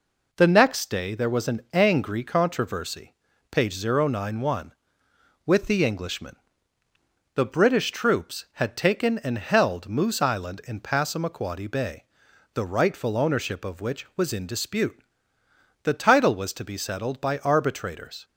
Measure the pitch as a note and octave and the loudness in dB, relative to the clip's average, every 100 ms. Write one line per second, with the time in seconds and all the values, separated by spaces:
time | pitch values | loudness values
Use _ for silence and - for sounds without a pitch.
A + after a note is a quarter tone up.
0 | _ _ _ - F3 F#3 C4 - - F#2+ | _ _ _ 4 8 8 6 2 -4 -4
1 | F2+ G#2+ A#2+ A#2+ A#2 A#2 - F3 G#3 D#3+ | -2 -2 0 0 -2 -6 -2 2 4 4
2 | G#2 G#2+ B2 E3+ F3 - A2 F2+ D#2+ - | 0 -6 -2 0 0 -2 -4 -4 -6 -12
3 | - _ _ _ _ - G#2+ F#2 A2+ C3 | -16 _ _ _ _ 0 0 -2 0 2
4 | D3+ A2 G2+ A2 C#3 A2+ D#2+ _ _ _ | 2 0 -4 -4 -4 -4 -8 _ _ _
5 | _ _ _ _ - G3 - G3+ C3+ G2+ | _ _ _ _ 0 0 2 0 0 -2
6 | F2+ - B1 - _ _ _ _ _ _ | -8 -8 -10 -16 _ _ _ _ _ _
7 | _ _ _ - B2+ D3+ A3 B3 - - | _ _ _ -4 -2 2 4 4 -2 -2
8 | A#3 C3+ - - - - A2+ - B2 - | 0 0 -2 -14 -16 -4 -4 2 2 2
9 | A#3 A#3 C3 A#2 - A3 C3+ F2 F#2 A#2 | -2 -2 -4 -4 2 4 4 0 -4 0
10 | G#3+ - C3+ G#2+ F2 F#2 - G#2+ - C#3 | 0 2 0 0 -4 -10 -10 -10 -2 -2
11 | D3+ D#3+ E3 - G2 F2 G#2 C3+ A2 - | 0 -4 -6 -4 -6 -6 -6 -4 -4 -6
12 | _ _ _ _ _ - F#2+ G2+ F#3 - | _ _ _ _ _ -6 -2 2 2 0
13 | A#2+ G#2+ D3+ C3+ - F#2+ G2+ F2 G#2+ - | -2 0 0 0 -4 -6 -8 -6 -8 -8
14 | - - F3+ G#2 F2+ - - G#3 F3 - | -10 -4 -4 -4 -6 -6 -4 -2 -2 -4
15 | _ _ _ _ _ _ _ _ - D3+ | _ _ _ _ _ _ _ _ -4 2
16 | G#3+ C4+ A#3 F#2+ F#2+ - G2+ G2 - F#2+ | 6 6 4 0 -6 -8 -10 -8 -6 -6
17 | A#2 C3+ C3+ C#3+ C#3+ D3+ C3+ - G2 D2+ | -6 -4 -4 -2 2 2 2 -4 -10 -10
18 | - - - | -16 -18 -20